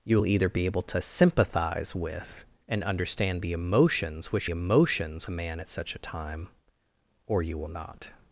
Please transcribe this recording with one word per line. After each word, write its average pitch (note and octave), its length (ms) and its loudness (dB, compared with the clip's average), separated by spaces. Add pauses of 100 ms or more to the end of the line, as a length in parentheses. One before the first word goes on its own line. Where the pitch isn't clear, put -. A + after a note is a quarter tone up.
You A2 140 4
will G2+ 100 6
either F#2+ 240 4
be F2+ 160 0
able F2+ 180 0
to - 180 -2
sympathize E2+ 920 4
with E2+ 520 -8 (220)
and G#2+ 160 -2
understand F#2 580 0
the F2 100 -4
emotions E2+ 800 0
which G2 180 -2
emotions E2+ 800 0
a F#2+ 40 -8
man E2+ 280 -6
at E2 100 -8
such - 260 -2
a - 40 -12
time, D#2+ 500 -8 (760)
or G2+ 140 0
you D#2+ 160 -4
will D#2 120 -8
not. E2 420 -12 (200)